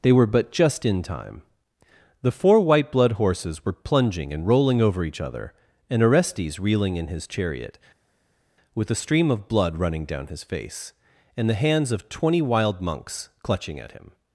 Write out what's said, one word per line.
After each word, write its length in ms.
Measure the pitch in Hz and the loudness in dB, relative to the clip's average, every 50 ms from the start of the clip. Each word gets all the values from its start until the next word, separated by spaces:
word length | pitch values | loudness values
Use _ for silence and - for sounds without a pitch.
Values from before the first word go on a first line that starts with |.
They 100 | - 127 | 4 6
were 160 | 127 127 120 | 6 6 4
but 240 | 104 113 120 110 - | 4 2 0 0 0
just 340 | - - 170 151 - - - | 0 2 2 2 2 0 -2
in 180 | 117 98 92 87 | -2 -2 -2 -4
time. 400 | - 87 62 50 50 50 - _ _ _ _ _ _ _ _ _ _ _ _ _ _ _ _ | -6 -10 -10 -10 -12 -16 -16 _ _ _ _ _ _ _ _ _ _ _ _ _ _ _ _
The 100 | - 123 | -4 -4
four 280 | - - - 185 214 226 | -2 2 4 6 6 6
white 320 | 185 156 151 151 143 - | 6 4 4 4 2 2
blood 220 | - 127 123 120 113 | 2 4 4 4 4
horses 520 | 98 110 95 90 - - 85 78 - _ | 2 2 2 2 0 -4 -8 -8 -4 _
were 160 | 95 92 _ | -6 -6 _
plunging 520 | _ - 151 139 127 113 90 90 69 69 73 | _ 0 2 2 2 2 0 -4 -6 -6 -6
and 140 | 78 82 | -4 0
rolling 340 | 98 120 135 143 135 127 120 | 2 4 4 4 2 2 4
over 220 | 110 107 90 92 85 | 2 2 2 0 -4
each 180 | 78 - - | -4 -4 -8
other, 320 | 80 65 60 58 53 - _ _ _ _ _ _ _ _ | -8 -8 -8 -10 -12 -12 _ _ _ _ _ _ _ _
and 140 | 123 113 113 | 2 4 4
Orestes 560 | 113 127 170 175 - - - 87 78 76 - | 6 6 4 2 0 -4 -6 -6 -6 -6 -4
reeling 360 | 95 104 107 104 101 95 90 | 0 0 2 2 2 0 -2
in 120 | 85 82 | -4 -4
his 200 | 73 82 80 - | -4 -6 -8 -8
chariot, 500 | - - - 92 85 71 62 58 - - _ _ _ _ _ _ _ _ _ _ _ _ _ _ _ _ _ _ _ _ | -8 -6 -4 -4 -4 -4 -6 -10 -12 -14 _ _ _ _ _ _ _ _ _ _ _ _ _ _ _ _ _ _ _ _
with 160 | 113 107 - | -6 -4 -2
a 120 | 113 - | -4 -6
stream 280 | - - 156 160 170 151 | -2 0 2 2 2 2
of 180 | 123 101 98 | 0 -2 -4
blood 300 | _ 113 107 92 85 80 | _ 0 2 2 0 0
running 280 | 80 90 85 80 78 76 | -2 -2 -2 -2 -4 -6
down 220 | 73 80 67 71 | -6 -6 -8 -8
his 160 | 69 78 76 - | -10 -12 -14 -10
face, 480 | _ 95 76 53 52 - - - - _ _ _ _ _ _ _ _ _ | _ -8 -8 -8 -10 -14 -16 -16 -18 _ _ _ _ _ _ _ _ _
and 140 | - 117 113 | -2 0 0
the 120 | 113 101 | 0 0
hands 300 | 139 156 156 156 151 123 | 0 0 2 0 0 -2
of 180 | 120 101 - _ | -2 -4 -6 _
twenty 320 | - - - 160 170 175 | -8 -2 0 0 2 0
wild 400 | 156 127 117 113 110 107 98 90 | 0 2 2 2 2 0 -2 -2
monks 480 | 92 87 78 60 - - - - - _ _ _ | -4 -4 -4 -6 -8 -12 -14 -14 -14 _ _ _
clutching 380 | - - 98 90 - - 76 67 | -4 -4 -4 -4 -4 -10 -12 -12
at 120 | 57 - | -14 -16
him. 200 | - 50 - - _ _ _ _ | -18 -20 -20 -20 _ _ _ _